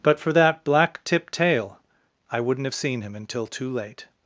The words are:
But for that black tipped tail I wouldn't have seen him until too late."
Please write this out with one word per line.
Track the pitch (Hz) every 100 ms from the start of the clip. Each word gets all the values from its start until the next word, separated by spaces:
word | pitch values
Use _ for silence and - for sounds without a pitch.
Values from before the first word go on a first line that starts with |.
But | 151 147
for | 160
that | 160 160 160
black | - 147 165 -
tipped | - 170 170
tail | - 175 135 101 - _ _ _ _ _
I | 117
wouldn't | 120 131 135
have |
seen | - 143 123
him | 104
until | 104 107 123 110
too | - 127
late." | 123 107 117 - _